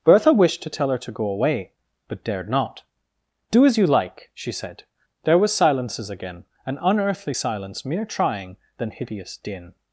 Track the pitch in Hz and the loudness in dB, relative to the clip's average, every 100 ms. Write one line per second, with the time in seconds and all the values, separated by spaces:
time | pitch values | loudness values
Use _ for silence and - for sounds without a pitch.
0 | - 202 302 254 175 - 156 - 139 127 | 8 6 6 6 4 2 -10 -4 -2 -2
1 | - 107 104 98 135 123 90 _ _ _ | -6 -6 -4 0 0 -2 -6 _ _ _
2 | _ 104 - 98 92 135 - - _ _ | _ -8 -6 -6 -2 -2 -4 -10 _ _
3 | _ _ _ _ _ 226 277 220 180 127 | _ _ _ _ _ 6 6 4 4 4
4 | 92 - - - - - 90 - _ _ | 2 -12 -20 -12 -10 -8 -10 -14 _ _
5 | _ _ - 175 202 - 165 135 120 - | _ _ 2 2 2 2 2 2 -4 -8
6 | 101 95 92 87 - _ - 139 180 214 | -10 -10 -12 -12 -20 _ -10 -4 -2 0
7 | 202 190 - 131 127 107 98 95 131 175 | -2 -4 -6 -6 -4 -6 -8 -10 -6 -6
8 | 220 - 170 104 92 92 _ _ 110 - | -6 -2 -2 -2 -10 -16 _ _ -8 -6
9 | 120 104 90 - 104 95 87 _ _ | -8 -8 -10 -12 -10 -10 -14 _ _